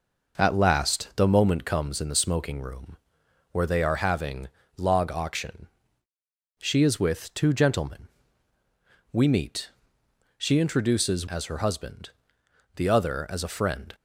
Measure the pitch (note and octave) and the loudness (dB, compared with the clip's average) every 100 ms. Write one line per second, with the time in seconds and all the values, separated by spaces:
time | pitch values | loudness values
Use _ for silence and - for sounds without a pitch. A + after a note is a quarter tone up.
0 | _ _ _ - F#2+ G2 G2 C#2+ - - | _ _ _ 0 2 4 4 4 0 -4
1 | - - G2 G2+ G#2 E2 - F2 D2 C#2 | -6 0 4 6 4 0 -2 -2 -2 -6
2 | D2+ C#2+ - E2+ D2+ C#2+ C2 C2 C2 - | -2 0 0 -2 -4 -8 -10 -12 -16 -20
3 | _ _ _ _ _ F2+ E2+ E2+ D#2+ D#2 | _ _ _ _ _ -4 0 2 2 0
4 | F#2+ E2+ D2 C2 C2+ _ _ - F#2 F#2 | 0 0 -4 -8 -12 _ _ -4 2 2
5 | E2+ D#2+ E2 - - - - _ _ _ | 0 -4 -6 -6 -10 -14 -20 _ _ _
6 | _ _ _ _ _ _ - C#3 D3+ B2 | _ _ _ _ _ _ -2 2 2 2
7 | F2+ D#2+ - - D3+ C3+ C#3+ A#2+ C#2+ - | 0 0 -6 0 0 4 2 2 -4 -8
8 | - _ _ _ _ _ _ _ _ _ | -18 _ _ _ _ _ _ _ _ _
9 | _ A2 C#3+ A2+ C#2 - - _ _ _ | _ 2 4 2 0 -8 -12 _ _ _
10 | _ _ _ _ - C#3+ E3 C3+ A2 A#2 | _ _ _ _ 0 2 2 0 2 2
11 | - F#2 F2 E2+ - D#2 G#2+ F2+ A#1 G1+ | 2 -2 -2 -8 -6 -2 -2 -2 -10 -14
12 | - _ _ _ _ _ _ - F2+ A2+ | -20 _ _ _ _ _ _ -2 2 4
13 | E2+ C2 D#2 F2 E2+ - G2+ C2+ C2+ - | 2 -6 -6 -6 -6 -2 -2 -2 -10 -18